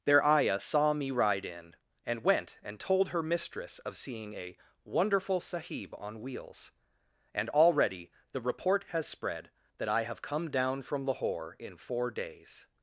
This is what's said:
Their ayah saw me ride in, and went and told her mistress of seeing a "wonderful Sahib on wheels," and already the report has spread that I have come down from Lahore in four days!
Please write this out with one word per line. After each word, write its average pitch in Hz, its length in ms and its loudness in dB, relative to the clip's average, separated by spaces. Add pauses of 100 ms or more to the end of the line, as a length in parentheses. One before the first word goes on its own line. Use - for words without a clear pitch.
Their 143 200 6
ayah 135 340 4
saw 151 340 2
me 143 180 -2
ride 104 340 2
in, 85 300 -12 (300)
and 117 180 -2
went 139 400 0
and 107 160 -10
told 185 300 2
her 170 120 0
mistress 160 580 -4
of 101 180 -8
seeing 110 360 -8
a 92 260 -10 (280)
"wonderful 185 560 0
Sahib 151 540 -8
on 107 260 -10
wheels," 117 500 -10 (640)
and 110 140 0
already 139 640 6 (200)
the 127 100 -4
report 180 500 0
has 160 160 -2
spread 85 440 -6 (260)
that 110 120 -2
I 113 140 2
have 113 180 -6
come 156 300 -4
down 131 320 0
from 139 220 -4
Lahore 95 540 -2
in 101 180 -12
four 123 340 -2
days! 82 560 -10 (160)